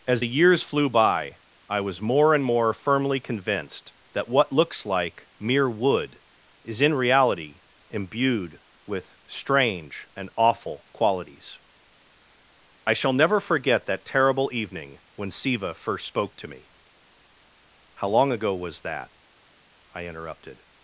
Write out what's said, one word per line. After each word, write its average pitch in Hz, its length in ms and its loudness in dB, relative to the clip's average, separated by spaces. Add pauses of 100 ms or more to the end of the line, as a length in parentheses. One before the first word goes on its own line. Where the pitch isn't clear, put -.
As 123 160 2
the 120 100 -2
years 165 340 4
flew 147 260 0
by 95 480 2 (320)
I 104 120 0
was 98 220 -4
more 147 320 4
and 143 100 2
more 117 300 2
firmly 139 440 0
convinced 98 760 -6 (200)
that 101 160 -4
what 135 240 2
looks - 320 0
like 90 420 -4 (120)
mere 131 320 0
wood 110 500 -2 (420)
is 110 200 -2
in 156 100 4
reality 120 680 2 (280)
imbued 101 720 -4 (240)
with 98 320 -8 (100)
strange 104 880 -2
and 98 220 -10
awful 113 560 0
qualities. 95 680 -2 (1300)
I 113 60 2
shall 131 220 0
never 175 260 2
forget 131 460 0
that 98 180 -4
terrible 135 480 0
evening 85 480 -8 (160)
when 98 140 -6
Siva 98 420 -4
first - 340 -6
spoke 104 340 -6
to - 100 -14
me." 67 220 -20 (1200)
"How 98 140 -6
long 127 240 2
ago 104 240 -2
was 87 240 -8
that?" 76 320 -10 (800)
I 87 140 -10
interrupted. 80 560 -14 (200)